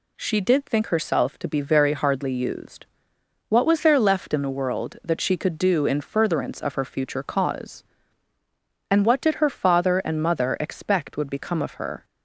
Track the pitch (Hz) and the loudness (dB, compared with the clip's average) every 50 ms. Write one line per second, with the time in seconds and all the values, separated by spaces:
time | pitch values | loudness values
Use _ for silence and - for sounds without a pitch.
0 | _ _ _ - - - - 214 190 - 254 285 - - - 220 220 - 180 156 | _ _ _ -12 -6 -2 -2 0 2 4 2 2 2 0 -2 -2 0 0 -2 -2
1 | - - 135 139 123 139 - _ - 143 - 147 143 143 156 151 147 143 147 143 | 0 0 0 0 0 0 -2 _ -6 -2 -2 -2 0 2 4 4 4 4 2 0
2 | - 143 139 131 139 135 131 123 123 120 - 50 - 50 - - - _ _ _ | 0 0 0 0 -2 -4 -2 -2 -2 -2 -4 -6 -10 -14 -20 -20 -20 _ _ _
3 | _ _ _ _ _ _ _ _ _ _ 214 233 254 311 330 302 - 320 302 269 | _ _ _ _ _ _ _ _ _ _ 2 2 4 2 0 4 4 4 4 4
4 | 220 196 190 185 - - - 143 143 135 135 139 135 127 117 98 113 156 - - | 4 2 2 0 0 -2 -2 -2 -2 -2 -2 -2 -2 -2 -2 -2 -4 -6 -8 -12
5 | - 151 165 - - - 190 160 - 185 165 151 185 185 180 156 143 117 139 147 | -4 -4 -4 -2 0 -2 -2 0 0 -4 -2 0 2 2 2 4 2 2 0 0
6 | - - - 214 220 202 175 143 120 127 - - - 139 - - 131 - - 135 | -4 -2 0 0 2 2 2 -2 -2 -4 -8 -6 -6 -4 -2 -4 -6 -4 -4 -6
7 | 131 - - 135 135 - - 196 185 147 - - - - - - _ _ _ _ | -6 -4 -6 -8 -8 -4 -2 -2 0 0 -2 -6 -10 -14 -14 -20 _ _ _ _
8 | _ _ _ _ _ _ _ _ _ _ _ _ _ _ _ _ _ _ 196 202 | _ _ _ _ _ _ _ _ _ _ _ _ _ _ _ _ _ _ 2 2
9 | 196 220 247 262 - 320 311 - 302 285 - - - 185 175 175 175 180 180 185 | 4 4 2 4 2 0 2 2 0 0 0 0 2 4 4 4 4 2 0 0
10 | - - 160 156 156 165 170 139 127 127 127 - - - - - - - 202 175 | 0 -2 -2 0 0 0 0 0 0 -2 -2 -4 -6 -8 -8 -14 -4 -2 -2 -2
11 | 147 - - - 147 139 139 139 - - 175 160 143 135 - - - 67 - - | -2 -6 -6 -6 -4 -4 -6 -8 -4 -4 -2 -2 -2 -4 -6 -8 -6 -6 -6 -10
12 | _ _ _ _ | _ _ _ _